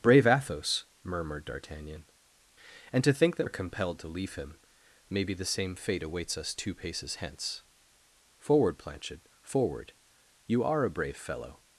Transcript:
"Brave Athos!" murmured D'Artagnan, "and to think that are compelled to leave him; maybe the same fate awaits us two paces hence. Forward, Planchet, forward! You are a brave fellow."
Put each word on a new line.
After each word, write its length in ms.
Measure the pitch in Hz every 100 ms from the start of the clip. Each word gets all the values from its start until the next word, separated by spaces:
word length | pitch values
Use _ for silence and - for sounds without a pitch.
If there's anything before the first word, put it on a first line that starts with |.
"Brave 240 | - 139
Athos!" 600 | 117 135 - 73 - - - _
murmured 420 | - 90 78 73
D'Artagnan, 600 | - 71 - 78 76 76 - _ _ _ _ _ - - -
"and 120 | 127
to 100 | 143
think 220 | 139 165
that 120 | -
are 180 | - -
compelled 380 | 92 - 92 82
to 80 | 80
leave 280 | 85 95
him; 240 | - 71 78 _ _ _ _ _
maybe 240 | 98 95
the 100 | 90
same 300 | 92 - 92
fate 260 | 90 - 90
awaits 380 | 78 87 85 -
us 160 | 78
two 180 | - 101
paces 440 | 82 87 80 76 -
hence. 440 | 82 78 - - _ _ _ _ _ _ _ _
Forward, 400 | - 147 104 78
Planchet, 500 | - 73 - - _ _
forward! 500 | - 139 110 - - - _ _ _ _ -
You 160 | 117
are 220 | - 151
a 60 | 113
brave 260 | 82 71 -
fellow." 440 | - 64 60 - _